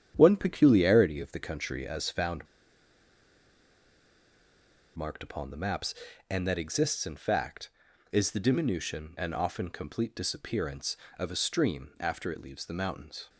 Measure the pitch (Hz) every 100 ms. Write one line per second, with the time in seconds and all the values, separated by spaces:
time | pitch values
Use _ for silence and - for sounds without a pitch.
0 | _ - 160 202 185 - 151 104 87 113
1 | 87 73 69 - - 76 - 65 67 76
2 | - - 87 82 - _ _ _ _ _
3 | _ _ _ _ _ _ _ _ _ _
4 | _ _ _ _ _ _ _ _ _ 80
5 | 76 - - - 67 73 98 90 - -
6 | - - _ 95 92 87 80 - 151 -
7 | 90 76 - 95 64 - - _ _ _
8 | _ 104 98 104 113 131 147 87 - 80
9 | 80 78 87 78 90 - 92 - - -
10 | 117 - 92 - - 110 78 69 - -
11 | - - 87 87 - - 135 71 64 -
12 | 85 - 92 80 82 87 - 87 95 -
13 | 80 - -